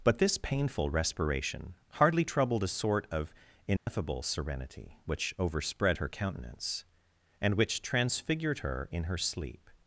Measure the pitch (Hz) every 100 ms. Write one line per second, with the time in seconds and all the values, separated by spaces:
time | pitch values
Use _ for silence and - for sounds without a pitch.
0 | - 113 196 - - 139 143 - 73 80
1 | 80 - 78 69 - - 87 - _ -
2 | 156 165 165 - 127 117 95 - 107 104
3 | - 80 78 - - - - 98 - -
4 | 78 65 - - 73 67 65 - 85 -
5 | - 76 - - 90 78 - - 98 82
6 | 73 - 98 - 60 - - - - _
7 | _ _ _ _ 104 101 110 - - 127
8 | 123 - - 160 160 139 143 127 - 85
9 | 85 90 - - 71 - - -